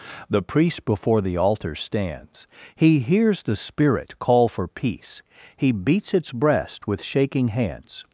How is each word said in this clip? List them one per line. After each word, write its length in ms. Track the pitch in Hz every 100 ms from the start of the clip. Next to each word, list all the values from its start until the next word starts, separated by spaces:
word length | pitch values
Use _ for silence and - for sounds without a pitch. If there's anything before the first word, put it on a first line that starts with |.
| - - -
The 120 | 104
priest 440 | 92 147 170 -
before 360 | - 107 120 110
the 160 | 95 87
altar 380 | 95 107 82
stands, 720 | 76 - 107 92 69 - - - - -
He 240 | _ 160 151
hears 440 | 117 196 226 190
the 120 | -
spirit 640 | 107 - - 147 95 71 -
call 280 | - 120 117
for 200 | - 90
peace; 540 | - 123 82 - - _ _ -
He 160 | _ 139
beats 420 | 107 90 190 -
its 180 | 185 -
breast 560 | 120 147 123 - - -
with 140 | 101
shaking 480 | - 143 139 139 123
hands. 560 | 107 101 64 - - -